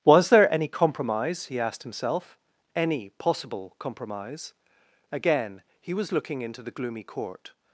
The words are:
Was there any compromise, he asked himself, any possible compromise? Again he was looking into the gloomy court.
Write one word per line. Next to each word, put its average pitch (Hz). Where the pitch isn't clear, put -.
Was 160
there 214
any 160
compromise, 139
he 123
asked 113
himself, 131
any 156
possible 110
compromise? 110
Again 127
he -
was 196
looking 143
into 117
the 117
gloomy 117
court. -